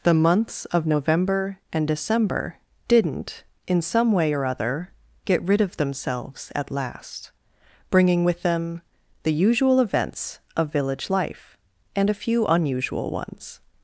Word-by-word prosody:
The 170 - +5
months 170 +8 +2
of 170 -2 0
November 185 +6 +1 0.2
and 155 -1 +1
December 210 +8 -1 0.3
didn't, 235 -1 +2 0.2
in 180 -1 +2
some 230 +8 +2
way 165 -7 +3
or 140 -2 -1
other, 130 - -3 0.3
get 180 -2 +1
rid 200 +2 +4
of 195 -4 -1
themselves 135 -3 -4
at 145 - -3
last, 135 -3 -7 0.6
bringing 180 -2 +5
with 175 0 0
them 170 -1 -1 0.4
the 155 - +1
usual 240 - +4
events 240 -6 -1 0.2
of 160 -2 0
village 135 -2 -2
life 190 -4 -3 0.4
and 200 0 +2
a - - +3
few 230 +2 0
unusual 150 -7 0
ones. - - -8
175 Hz, 140 wpm, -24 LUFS, 150-195 Hz, 0.6 s, The